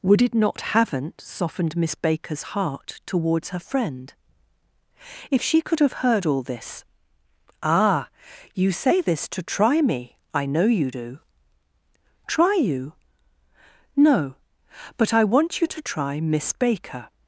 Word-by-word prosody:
Would 200 +4 +6
it 245 -1 +3
not 215 -2 +1
haven't 160 - 0
softened 170 -1 -4
Miss 165 -3 0
Baker's 160 -2 -2
heart 165 -9 -5
towards 165 -2 -1
her 180 - -5
friend 160 - -4 1.2
if 265 -4 +2
she 320 +4 +3
could 325 0 -2
have 290 -3 +4
heard 230 -7 +1
all 140 -4 +1
this? 120 -2 -9 0.8
"Ah; - - +3 0.5
you 190 +1 +2
say 265 - +2
this 165 - -1
to 185 - -6
try 225 - +2
me. 125 - -1 0.2
I 145 -2 0
know 155 +7 +1
you 185 - +2
do." 125 +2 -10 1.1
"Try 350 +5 +3
you! 155 - -1 1.0
no; 270 - +5 0.6
but 230 -3 +2
I 225 0 +6
want 275 - +2
you 335 - +3
to 315 - -9
try 145 - -4
Miss 155 -2 0
Baker." 195 - -3
180 Hz, 140 wpm, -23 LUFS, 145-245 Hz, 1.2 s, Would